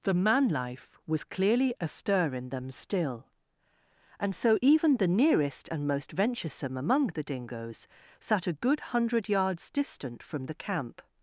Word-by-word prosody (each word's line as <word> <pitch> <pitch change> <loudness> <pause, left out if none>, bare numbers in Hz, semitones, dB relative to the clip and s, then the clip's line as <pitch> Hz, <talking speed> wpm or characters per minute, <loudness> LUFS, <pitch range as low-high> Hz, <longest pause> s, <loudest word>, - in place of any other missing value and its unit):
The 195 - +2
man 220 +9 +4
life 125 - -4
was 155 -1 -1
clearly 235 +6 +2
astir 170 -1 0
in 125 0 -6
them 130 0 -6
still; 130 - -3 0.9
and 195 -1 -1
so 220 +3 +4
even 300 +2 +6
the 195 -7 +2
nearest 180 - +3
and 145 -2 -3
most 145 0 -2
venturesome 165 - -2
among 255 - +2
the 160 -6 -5
dingoes 120 -5 -7 0.3
sat 205 -5 -1
a 175 - +1
good 255 - +1 0.2
hundred 235 -2 +1
yards 190 -4 0
distant 150 - -4
from 145 -4 -6
the 155 - -7
camp. 160 - -5
180 Hz, 155 wpm, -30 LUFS, 135-230 Hz, 0.9 s, even